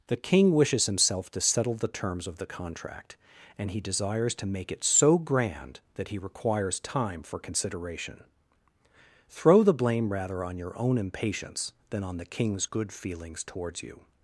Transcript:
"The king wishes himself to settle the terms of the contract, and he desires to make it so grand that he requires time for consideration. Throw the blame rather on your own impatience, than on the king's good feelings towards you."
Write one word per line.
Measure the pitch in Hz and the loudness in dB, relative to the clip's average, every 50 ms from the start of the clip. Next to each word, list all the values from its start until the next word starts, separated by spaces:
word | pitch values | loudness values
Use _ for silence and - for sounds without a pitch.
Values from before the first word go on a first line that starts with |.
| _ | _
"The | - 120 | -2 -4
king | - - - 185 190 196 190 165 | -4 2 4 6 6 8 8 6
wishes | 151 143 - - 107 - | 6 4 4 4 0 0
himself | - 101 92 - - 98 92 92 - | 0 2 2 2 2 2 -2 -6 -6
to | - 92 | -6 -2
settle | - - - 123 113 123 117 | 0 2 2 2 0 0 -2
the | 110 - | -2 -4
terms | 104 - - - 98 90 87 85 | -4 -4 -4 -4 -4 -4 -4 -6
of | 98 82 | -10 -8
the | - 92 | -10 -10
contract, | - - - 90 85 78 - - - - - - _ - _ _ _ - - - - - | -10 -8 -8 -8 -8 -8 -10 -12 -12 -12 -14 -16 _ -20 _ _ _ -20 -20 -20 -20 -8
and | - 104 95 | -6 -6 -4
he | 92 110 | -4 -4
desires | 82 98 92 - 104 98 107 113 117 120 - | -4 -4 -4 -2 -2 -2 0 0 0 -2 -2
to | - - | -4 -4
make | 98 98 95 90 - | -4 -4 -6 -6 -8
it | - - - | -10 -4 0
so | - - - 143 147 165 | 6 8 8 10 10 6
grand | 175 160 147 139 131 120 101 78 71 69 67 67 - _ _ _ | 6 4 2 2 2 2 0 -4 -8 -14 -16 -16 -20 _ _ _
that | - 95 | -8 -8
he | - 104 | -6 -6
requires | 98 92 95 _ - - 117 107 107 98 95 90 - | -8 -8 -10 _ -4 -2 0 0 0 0 -2 -4 -6
time | - - - 139 120 101 90 82 78 | -8 -4 -2 -2 -2 -2 -4 -10 -10
for | - - 87 | -10 -10 -10
consideration. | - - - - - 98 98 87 87 87 82 78 - - - - - _ _ _ _ _ _ _ _ _ _ _ _ _ _ _ - _ _ _ _ _ | -10 -6 -4 -4 -4 -4 -6 -8 -8 -8 -10 -10 -10 -12 -14 -18 -20 _ _ _ _ _ _ _ _ _ _ _ _ _ _ _ -20 _ _ _ _ _
Throw | - - - 156 180 214 220 | -18 4 8 8 8 10 8
the | 196 165 | 6 4
blame | 127 123 120 117 117 117 104 | 4 2 2 2 2 0 0
rather | 98 98 92 95 95 90 90 | -2 -4 -4 -6 -6 -6 -6
on | 90 90 | -6 -6
your | 90 87 90 - | -8 -8 -10 -6
own | - 117 127 127 | -2 0 2 2
impatience, | 120 101 92 - - - 110 92 - - - - - - - _ _ _ _ | 2 0 -4 -4 -2 -4 -2 -2 -4 -10 -10 -8 -8 -8 -8 _ _ _ _
than | - 104 98 | -6 -6 -4
on | 92 90 | -6 -6
the | 85 87 | -8 -10
king's | _ - - 120 110 101 95 - | _ -4 -2 -2 -2 0 -2 -6
good | - - 113 110 98 | -4 -4 -4 -4 -4
feelings | - - - 98 87 82 82 82 80 - - | -8 -10 -10 -8 -8 -8 -10 -12 -12 -12 -12
towards | - - 95 87 85 85 - | -12 -10 -8 -10 -8 -10 -10
you." | - - - - - _ _ _ | -14 -14 -16 -18 -20 _ _ _